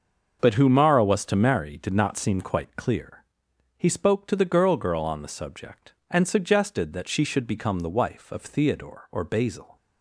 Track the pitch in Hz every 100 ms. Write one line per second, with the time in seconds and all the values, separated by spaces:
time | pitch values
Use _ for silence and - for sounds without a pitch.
0 | _ _ _ _ 123 107 139 131 156 139
1 | 101 98 - 98 120 120 76 73 - 98
2 | 104 - - 95 - 85 69 - - 98
3 | - - _ _ _ _ _ _ 175 -
4 | 196 196 - 196 185 175 190 147 95 82
5 | 80 76 76 - 73 82 - - - _
6 | _ 180 180 214 175 202 202 - 78 87
7 | - - 151 139 117 104 110 92 82 101
8 | 98 - - 107 - - 147 90 - -
9 | - - 85 107 120 76 - _ _ _